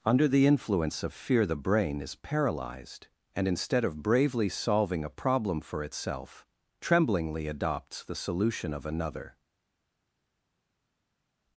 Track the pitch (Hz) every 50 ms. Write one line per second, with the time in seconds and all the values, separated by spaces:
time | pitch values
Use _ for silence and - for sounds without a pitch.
0 | _ 113 120 127 151 143 127 139 135 143 147 127 - - 101 87 80 76 - -
1 | - 80 - - - - 131 117 107 82 78 73 71 92 101 110 98 78 73 71
2 | 76 78 - _ - - 147 151 147 120 85 69 64 60 62 65 64 - - -
3 | - _ _ _ _ _ _ - 95 95 90 - - - 135 123 117 95 78 78
4 | 73 104 117 127 143 143 127 120 107 95 - - - 120 104 107 107 85 90 82
5 | 76 76 _ - - 135 131 131 110 101 85 76 71 - - 78 76 73 - -
6 | - - 73 65 65 - - - - _ _ _ _ _ _ _ - - 170 175
7 | 165 120 104 85 80 80 78 80 78 76 76 73 - 82 76 76 - _ - -
8 | - - 87 - - - 87 87 104 117 113 - - 82 73 71 65 78 78 82
9 | 82 78 - 65 69 69 _ _ _ _ _ _ _ _ _ _ _ _ _ _
10 | _ _ _ _ _ _ _ _ _ _ _ _ _ _ _ _ _ _ _ _
11 | _ _ _ _ _ _ _ _ _ _ _